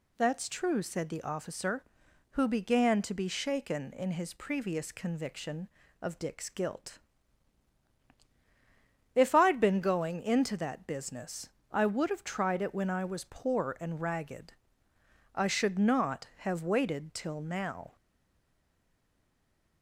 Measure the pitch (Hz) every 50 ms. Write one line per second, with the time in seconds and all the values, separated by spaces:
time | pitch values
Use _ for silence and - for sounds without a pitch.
0 | _ _ _ - 233 240 262 - - - - - - 359 320 220 170 - - 185
1 | 165 160 165 156 - 143 151 156 - - - - - 185 220 269 _ _ _ _
2 | _ _ _ _ _ _ _ - 269 233 247 220 185 - 240 240 240 233 220 208
3 | 196 - 196 185 190 185 - - - 285 277 277 - - 156 147 135 - - -
4 | 185 185 175 165 175 170 - _ - - 294 285 226 196 160 156 147 - - -
5 | - 175 170 156 156 131 - - - 160 151 160 180 - _ _ - _ _ _
6 | - 175 165 - 165 147 - - - - _ - 185 156 - - _ - - -
7 | _ _ _ _ _ _ _ _ _ _ _ _ _ _ _ _ _ _ _ _
8 | _ _ _ _ _ _ _ _ _ _ _ _ _ _ _ _ _ _ _ _
9 | _ _ _ 247 254 247 - 302 349 381 330 240 220 202 190 196 170 196 185 175
10 | 165 165 175 175 - 214 226 262 269 - 214 185 170 139 127 - - - 151 135
11 | 135 - 127 123 104 - - - - - _ _ _ _ - 202 214 208 202 247
12 | 311 370 403 - - - - - 190 185 185 180 202 185 - 196 190 190 185 185
13 | 190 185 190 170 - _ - - - 254 254 226 151 131 - - 170 165 165 156
14 | 165 170 170 165 151 143 131 123 - - - _ _ _ _ _ _ _ _ _
15 | _ _ _ _ _ _ - - 196 196 - - 233 202 185 185 208 220 262 269
16 | - 139 135 - - - - - - 196 185 170 160 170 202 254 285 196 156 143
17 | 151 156 _ - - 170 151 151 156 160 170 190 196 170 104 87 82 - _ _
18 | _ _ _ _ _ _ _ _ _ _ _ _ _ _ _ _ _ _ _ _
19 | _ _ _ _ _ _ _ _ _ _ _ _ _ _ _ _